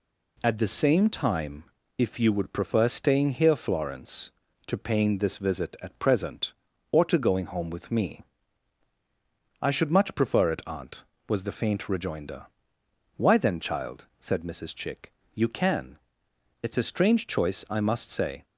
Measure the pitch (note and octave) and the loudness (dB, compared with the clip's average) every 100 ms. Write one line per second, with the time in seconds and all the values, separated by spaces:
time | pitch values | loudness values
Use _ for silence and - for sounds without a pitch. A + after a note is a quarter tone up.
0 | _ _ _ _ A#2 A2 G#2+ - C#3+ E3 | _ _ _ _ -2 2 2 4 4 4
1 | G#3+ - B2+ E2+ D2+ D2 - _ _ - | 2 0 0 0 -4 -8 -16 _ _ -2
2 | A#2+ - A2+ G2+ F2+ - F#2+ A2+ A#2+ - | -2 2 2 2 -2 -4 0 2 2 2
3 | - C3+ C#3+ C3 D#3+ D3+ - E2+ D2 C2 | 2 2 0 4 2 2 -2 -2 -2 -8
4 | - - - _ _ _ - A2+ - G#2+ | -10 -10 -10 _ _ _ -8 -6 -2 2
5 | G#2 G2 G2 - G2 F#2+ E2+ - F#2 _ | 2 2 0 0 0 0 -4 -6 -14 _
6 | C3+ A#2+ E2 B1 - _ _ _ _ D#3 | 2 2 0 -6 -10 _ _ _ _ 2
7 | E3+ D3+ A#2 F#2+ F#2 F2+ E2+ E2+ - A#2 | 2 2 2 0 -2 -6 -6 -8 -2 -2
8 | F2 - - _ _ _ _ _ _ _ | -2 -6 -20 _ _ _ _ _ _ _
9 | _ _ _ _ _ _ C3+ C#3 D3+ F#3 | _ _ _ _ _ _ -2 0 4 4
10 | G3+ - C3 A2+ F2 D#2+ - C#2+ C2 - | 2 0 2 4 2 0 -6 -10 -10 -18
11 | _ _ - G#2 G2 - A2 G2+ - F#2+ | _ _ -4 -2 -2 -2 -2 -2 -2 -2
12 | F#2 D#2 C#2+ C2+ - _ _ _ _ _ | -2 -6 -10 -12 -14 _ _ _ _ _
13 | _ - C#3 A3 A#2 E2+ - D2+ B1 C#2 | _ 0 4 4 2 -2 -4 -4 -6 -10
14 | - _ - F2+ E2+ D#2+ E2 - D#2 C#2 | -20 _ -4 -4 -2 -8 -8 -8 -8 -10
15 | - _ _ - A#2 - F#3 A#2+ C2 D2 | -18 _ _ -2 -2 0 -2 -2 -6 -20
16 | _ _ _ _ _ _ A2+ - A2+ - | _ _ _ _ _ _ -2 0 0 2
17 | F#3+ A#3 - - F2+ G2 - G#2+ G#2 G#2+ | 4 4 0 0 0 0 -4 -2 0 0
18 | - - D#2+ C#2 _ | -2 -2 -2 -6 _